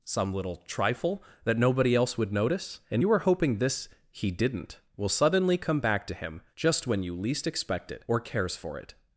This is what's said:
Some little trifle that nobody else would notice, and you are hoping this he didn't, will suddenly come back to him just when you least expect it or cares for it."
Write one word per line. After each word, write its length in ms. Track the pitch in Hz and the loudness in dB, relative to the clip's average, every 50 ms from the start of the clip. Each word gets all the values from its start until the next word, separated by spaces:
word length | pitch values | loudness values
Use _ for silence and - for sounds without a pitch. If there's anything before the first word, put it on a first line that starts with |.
| _ | _
Some 300 | - - - 98 98 95 | -6 -2 -2 -2 0 -2
little 240 | 98 92 92 87 | -4 -4 -4 -8
trifle 640 | - _ - - - 98 104 123 - - 170 202 - - - - _ - | -8 _ -10 -4 0 0 0 0 0 -2 -4 -4 -4 -10 -20 -20 _ -2
that 140 | 113 113 | 0 2
nobody 380 | 117 120 127 131 131 131 123 120 | 4 4 4 4 4 4 4 4
else 220 | 120 123 - - | 4 2 2 0
would 140 | - 113 98 | -2 -2 0
notice, 480 | 104 104 107 127 170 196 - - - - _ _ | 2 0 2 2 0 -2 -4 -10 -14 -16 _ _
and 140 | 110 117 | 2 2
you 100 | 165 208 | 4 4
are 80 | 226 196 | 4 4
hoping 380 | - 196 180 180 170 143 117 101 | 4 2 2 4 2 0 2 2
this 300 | 123 135 - - - - - _ _ _ | 0 0 0 -4 -8 -14 -20 _ _ _
he 200 | _ - - 98 | _ -4 -4 -4
didn't, 500 | 87 90 110 131 131 92 - - - - _ _ _ | 0 0 0 0 0 -4 -8 -10 -16 -20 _ _ _
will 120 | - 101 98 | -4 -4 -2
suddenly 500 | - - 147 160 180 190 185 180 180 175 | 2 2 4 4 4 4 4 4 2 2
come 220 | - - 156 147 | 0 0 0 2
back 260 | 120 113 104 101 - | 2 0 0 0 -2
to 80 | - 90 | -6 -8
him 280 | - - 82 80 - _ _ _ | -8 -8 -10 -10 -12 _ _ _
just 300 | - - 160 156 - - | 0 0 2 2 2 0
when 160 | 127 110 98 | 0 0 0
you 120 | 92 90 87 | 0 -4 -4
least 320 | 87 95 117 147 - - | -4 -2 -2 -2 -2 -4
expect 460 | 165 - - - - 95 87 - - | -4 -6 -6 -4 -4 -4 -6 -4 -10
it 120 | 65 - - | -14 -12 -4
or 140 | - 117 117 | -2 -2 -2
cares 360 | - - - 113 92 87 - | -2 -2 -2 -2 -2 -2 -4
for 220 | - - 80 73 65 | -8 -8 -10 -10 -10
it." 160 | 50 - - _ _ _ _ | -12 -14 -20 _ _ _ _